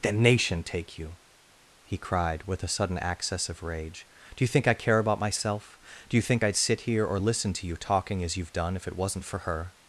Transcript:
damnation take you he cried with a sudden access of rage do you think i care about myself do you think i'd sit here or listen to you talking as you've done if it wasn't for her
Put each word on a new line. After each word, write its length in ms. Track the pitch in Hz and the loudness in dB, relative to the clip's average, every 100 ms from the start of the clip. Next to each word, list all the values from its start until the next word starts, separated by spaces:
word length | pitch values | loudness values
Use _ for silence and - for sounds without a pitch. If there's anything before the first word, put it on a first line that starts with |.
damnation 600 | 107 104 120 123 - 85 | 2 6 6 6 4 -2
take 340 | - 90 80 - | -2 -6 -6 -12
you 200 | 80 85 - - _ - - - | -12 -12 -20 -20 _ -20 -20 -20
he 140 | - 95 | -8 -8
cried 460 | - 92 85 80 | -2 0 0 -2
with 180 | 98 92 | -4 -4
a 40 | 90 | -4
sudden 300 | - 98 90 | -2 0 0
access 520 | 90 90 - 92 - | -2 -4 -4 -4 -4
of 140 | 85 | -6
rage 440 | 82 80 78 85 - - - | -6 -6 -8 -12 -20 -20 -20
do 80 | - | -2
you 40 | 123 | 2
think 200 | 147 123 | 4 4
i 60 | |
care 240 | 113 - 110 | 2 4 4
about 220 | 107 104 | 4 0
myself 580 | 104 - 110 104 - - - - - | 0 -2 -2 -2 -6 -20 -20 -20 0
do 80 | |
you 60 | 120 | 2
think 240 | - 120 | 4 2
i'd 120 | 107 | 2
sit 260 | 98 - 113 | 2 0 0
here 240 | - 110 | 2 0
or 160 | 107 98 | 2 2
listen 360 | 104 117 104 | 2 0 -2
to 140 | 90 87 | -2 -6
you 100 | 80 | -6
talking 460 | - 98 - 95 | 2 0 2 -4
as 140 | 85 92 | -2 -4
you've 160 | 85 | -4
done 220 | 90 85 | -4 -2
if 120 | 92 - | -4 -6
it 80 | |
wasn't 300 | - 95 95 | -2 -2 -4
for 140 | 90 98 | -6 -6
her 360 | - 80 87 - | -4 -4 -6 -12